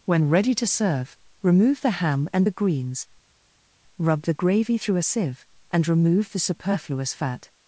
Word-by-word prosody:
When 165 Hz, -4 st, +2 dB
ready 205 Hz, +11 st, +3 dB
to 235 Hz, -, -1 dB
serve 175 Hz, -, -1 dB, 0.3 s
remove 195 Hz, +10 st, +4 dB
the 265 Hz, -, +2 dB
ham 155 Hz, -6 st, -1 dB
and 185 Hz, +1 st, +3 dB
the 210 Hz, -, +2 dB
greens, 135 Hz, -, -3 dB, 0.9 s
rub 160 Hz, -2 st, +1 dB
the 165 Hz, 0 st, -1 dB
gravy 215 Hz, +8 st, +1 dB
through 210 Hz, -3 st, -1 dB
a 175 Hz, -, 0 dB
sieve 165 Hz, -, -2 dB, 0.3 s
and 170 Hz, -2 st, +1 dB
remove 170 Hz, +5 st, +2 dB
the 195 Hz, -, -4 dB
superfluous 160 Hz, -7 st, -2 dB
fat. 125 Hz, -2 st, -6 dB
175 Hz, 165 wpm, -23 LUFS, 155-200 Hz, 0.9 s, remove